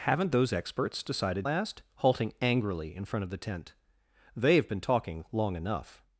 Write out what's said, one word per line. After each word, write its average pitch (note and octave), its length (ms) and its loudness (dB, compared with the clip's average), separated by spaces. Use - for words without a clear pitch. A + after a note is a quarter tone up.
"Haven't D#3 260 2
those B2 200 4
experts - 520 -4
decided G2 440 -2
asked, F3 340 -2
halting B2 440 2
angrily G#2 540 0
in G2+ 120 -6
front G#2 180 -2
of F2+ 60 -6
the F#2 80 -6
tent. F#2 360 -8
"They've C#3 320 4
been G2 140 -2
talking F2+ 500 -2
long G#2+ 240 0
enough." E2+ 480 -6